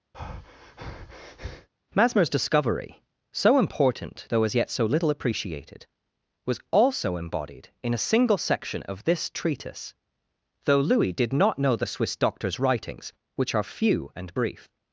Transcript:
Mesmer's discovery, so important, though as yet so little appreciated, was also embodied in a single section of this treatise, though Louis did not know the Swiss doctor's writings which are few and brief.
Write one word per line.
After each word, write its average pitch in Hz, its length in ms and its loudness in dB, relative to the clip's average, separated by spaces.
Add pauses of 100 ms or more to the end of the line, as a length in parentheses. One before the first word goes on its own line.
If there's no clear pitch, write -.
(1900)
Mesmer's 208 340 4
discovery, 127 720 0 (300)
so 254 260 4
important, - 720 0
though 113 140 2
as 110 140 0
yet 117 120 2
so - 160 -2
little 151 240 2
appreciated, 98 800 -4 (580)
was 127 140 -2 (140)
also 208 420 2
embodied 78 540 -6 (120)
in 120 140 -2
a - 140 -4
single 226 280 4
section - 460 -4
of 98 220 -8
this 175 260 0
treatise, - 640 -6 (720)
though 143 160 4
Louis 151 320 2
did 117 200 0
not 135 280 2
know 131 160 4
the 110 100 -2
Swiss - 300 -4
doctor's 104 420 -2
writings 127 540 -2 (240)
which 127 180 -2
are 107 80 2
few 120 540 0
and 90 180 -8
brief. - 380 -4 (220)